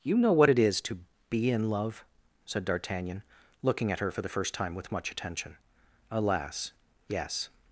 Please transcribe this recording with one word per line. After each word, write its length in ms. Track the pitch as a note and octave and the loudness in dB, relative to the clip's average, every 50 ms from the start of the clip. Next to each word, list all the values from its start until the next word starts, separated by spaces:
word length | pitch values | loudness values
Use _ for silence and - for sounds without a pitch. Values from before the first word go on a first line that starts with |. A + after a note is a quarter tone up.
| _ | _
"You 140 | C3 F#3+ | 2 2
know 160 | A#3+ A#3 A3+ F3+ | 4 4 6 8
what 160 | D3+ D3 | 8 8
it 100 | C#3 C3+ | 8 8
is 220 | A#2+ A2 G#2 F#2+ - | 6 6 4 4 0
to 180 | - - G#2+ F2 F2 _ _ _ _ _ | -6 -6 -10 -10 -10 _ _ _ _ _
be 200 | A#2 A2+ A2+ B2+ | -2 0 0 0
in 200 | B2 A2 A2 A2 | 0 0 0 0
love?" 360 | G#2+ G2+ G#2+ A2+ A2 - - _ _ _ _ _ _ _ _ | 0 -2 -2 -4 -8 -10 -20 _ _ _ _ _ _ _ _
said 180 | - - G#2 F#2 | -6 -6 -4 -2
D'Artagnan, 580 | F#2+ F2+ F2+ - - G2 F2+ F2+ F2+ F2+ G2+ - _ - - - _ _ _ | -2 -2 -2 -2 -4 -6 -4 -4 -6 -8 -8 -12 _ -20 -20 -20 _ _ _
looking 300 | - C3 B2 - A#2+ G#2 | 0 0 0 2 0 -2
at 80 | F2+ - | 0 0
her 120 | G2+ F#2+ | -2 -4
for 120 | - - | -2 -4
the 60 | F#2+ | -6
first 260 | F#2 - G2 F#2 - - | -4 -2 -2 -2 -2 -4
time 220 | - G2 F2 E2+ | -4 -6 -4 -4
with 160 | F#2+ F#2 - | -8 -8 -6
much 180 | A2 F2+ - - | -8 -6 -6 -8
attention. 460 | - - - F#2 F2 - - D#2+ D#2 _ _ _ _ _ _ _ _ _ _ _ | -10 -8 -8 -6 -8 -8 -10 -10 -16 _ _ _ _ _ _ _ _ _ _ _
"Alas, 600 | A2+ A2 G#2+ G2+ F#2+ E2 D2 C#2+ - - - - _ _ _ _ _ _ _ | -2 0 2 2 0 0 -2 -6 -8 -10 -10 -10 _ _ _ _ _ _ _
yes." 420 | - G#2 F2 D2 - - - - - _ _ _ _ | -6 -6 -6 -4 -6 -8 -8 -8 -10 _ _ _ _